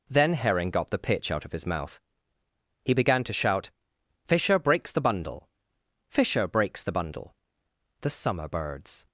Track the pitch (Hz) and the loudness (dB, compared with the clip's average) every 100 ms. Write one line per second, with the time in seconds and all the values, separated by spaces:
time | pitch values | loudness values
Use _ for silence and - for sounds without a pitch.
0 | _ 135 151 160 117 90 90 90 80 101 | _ 4 4 4 2 2 2 0 -2 -4
1 | - 95 - 76 - 82 90 80 71 - | 0 0 0 -4 -4 -8 -4 -4 -6 -14
2 | _ _ _ _ _ _ _ _ - 127 | _ _ _ _ _ _ _ _ 0 2
3 | 127 127 120 - 113 95 - _ _ _ | 4 2 0 0 0 0 -4 _ _ _
4 | _ _ - 170 - 196 143 147 - - | _ _ 0 0 4 2 4 2 0 0
5 | 131 98 73 62 _ _ _ _ _ _ | 0 0 -6 -10 _ _ _ _ _ _
6 | _ - 254 123 92 110 104 - - 90 | _ 0 2 0 0 2 0 -2 -2 -2
7 | 82 - - _ _ _ _ _ _ _ | -4 -10 -14 _ _ _ _ _ _ _
8 | 143 - 131 87 78 85 76 71 - - | -4 -2 -2 -4 -4 -4 -4 -6 -6 -8
9 | - | -8